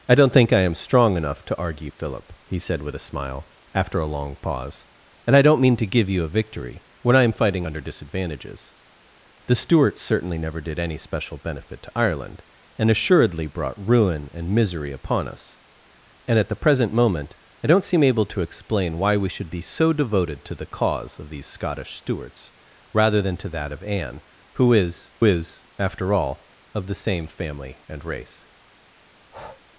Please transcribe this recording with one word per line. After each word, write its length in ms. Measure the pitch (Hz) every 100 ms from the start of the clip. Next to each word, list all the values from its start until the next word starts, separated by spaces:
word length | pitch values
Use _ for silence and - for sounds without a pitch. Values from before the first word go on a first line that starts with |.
| -
"I 60 |
don't 180 | 127 135
think 180 | 135 117
I 100 | 110
am 140 | 92
strong 400 | 82 - 127 113
enough 300 | 90 76 73
to 120 | - -
argue, 340 | 87 71 73
Philip," 420 | - 78 58 - -
he 120 | _ 90
said 240 | - 80
with 140 | 73
a 140 | 71 -
smile, 380 | 71 67 67 - _ _
after 260 | 101 92 92
a 80 | 78
long 280 | 73 71
pause, 520 | 69 87 67 65 - - _ _ _ -
"and 80 |
I 80 | 139
don't 180 | 143 151
mean 160 | 127 120
to 80 |
give 240 | 104 120 98
you 140 | 92
a 140 | 80 98
victory, 460 | 107 85 62 58 _ _
when 120 | 120
I 80 | 131
am 100 | 120
fighting 340 | - 107 90
under 160 | 85 76
disadvantages. 920 | 76 - 71 95 90 71 50 50 - _ _ _ _ _ _ _ -
The 100 | 123
Stuarts 440 | - 170 120 -
certainly 380 | - 107 90 82
never 220 | 80 78
did 180 | 76 78
any 200 | 85 78
special 380 | - 80 - 73
benefit 460 | 82 71 - 64
to 80 | - 113
Ireland, 460 | 113 73 52 - _ _ _ -
and 100 | 113
assuredly 580 | 110 - 180 113 82 78
brought 400 | 82 71 64 98
ruin 440 | 120 98 78 71
and 220 | 85 85
misery 380 | 107 107 85 73
upon 340 | 67 - 117 67
us; 320 | - - - _ _ _ _ _ _ -
and 100 | 113
at 100 | 98
the 140 | 104
present 300 | 156 135 107
moment, 420 | 110 120 82 73 - _ _
I 60 | 117
don't 180 | 190
seem 200 | - 170
able 200 | 139 113 101
to 140 | -
explain 580 | 85 - - 107 87 82
why 180 | 101 104
we 120 | 95
should 220 | - 87
be 100 | 87
so 320 | - - 160
devoted 520 | 151 123 101 82 71
to 100 | -
the 120 | 78 80
cause 520 | - 110 69 58 -
of 100 | 78
these 180 | 73 69
Scottish 500 | - 85 69 - -
Stuarts, 560 | - 95 60 - - _ _ _ _
rather 280 | 107 110 104
than 160 | 95 87
to 100 | 92
that 240 | 80 73
of 100 | 71
Anne, 380 | 98 101 69 67 _ _ _
who 200 | - 127
is 380 | 113 90 - - _
is, 400 | 110 87 82 - _ -
after 340 | 98 - 95
all, 380 | 101 71 69 _ _ _
of 120 | 110 95
the 80 |
same 340 | 98 - 90 80
family 540 | - 82 73 67 64 -
and 160 | 76
race. 440 | 80 67 - - - _ _ _ _ _ _ _ _ - - 539 _